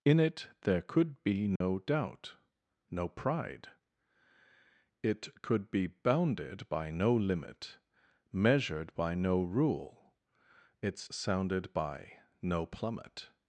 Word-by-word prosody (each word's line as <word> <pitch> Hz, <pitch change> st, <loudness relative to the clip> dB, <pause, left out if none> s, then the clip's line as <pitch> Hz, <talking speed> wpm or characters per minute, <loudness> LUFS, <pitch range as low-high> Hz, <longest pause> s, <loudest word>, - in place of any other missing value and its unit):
In 145 Hz, +3 st, +8 dB
it 160 Hz, 0 st, +2 dB
there 95 Hz, -4 st, +3 dB
could 165 Hz, -, +1 dB
be 100 Hz, +1 st, +2 dB
no 95 Hz, -1 st, +1 dB
doubt, 145 Hz, +11 st, -2 dB, 0.5 s
no 90 Hz, 0 st, -2 dB
pride; -, -, -3 dB, 1.3 s
it -, -, -2 dB
could 110 Hz, -2 st, +1 dB
be 100 Hz, -4 st, +1 dB
bounded 125 Hz, -, 0 dB
by 80 Hz, 0 st, -2 dB
no 100 Hz, +10 st, +4 dB
limit, 95 Hz, -9 st, -2 dB, 0.5 s
measured 95 Hz, -, +3 dB
by 85 Hz, 0 st, 0 dB
no 90 Hz, +1 st, +2 dB
rule, 130 Hz, -, -1 dB, 0.7 s
its -, -, -4 dB
sounded 95 Hz, 0 st, -1 dB
by 75 Hz, -6 st, -4 dB, 0.3 s
no 85 Hz, -2 st, 0 dB
plummet. -, -, -7 dB
95 Hz, 110 wpm, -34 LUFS, 90-120 Hz, 1.3 s, In